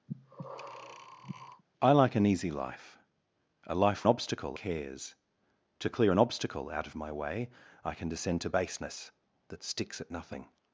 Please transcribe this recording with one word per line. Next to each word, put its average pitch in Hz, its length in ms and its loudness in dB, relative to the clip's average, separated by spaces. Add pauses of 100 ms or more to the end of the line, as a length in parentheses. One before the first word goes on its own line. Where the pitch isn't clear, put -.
(1800)
I 127 100 8
like 135 240 8
an 101 100 6
easy 95 240 2
life, 67 480 -8 (720)
a 82 80 -4
life 101 320 2
obstacle - 500 0
cares; 73 600 -8 (640)
to - 100 -2
clear 107 220 4
an 90 80 6
obstacle 73 500 0
out 76 160 -4
of 73 100 -16
my 76 160 -8
way 78 380 -6 (340)
I 80 120 -6
can - 120 -8
descend 87 340 -2
to 85 100 -4
baseness - 640 -4 (340)
that - 160 -16
sticks - 380 -8
at - 100 -12
nothing. 82 380 -10 (240)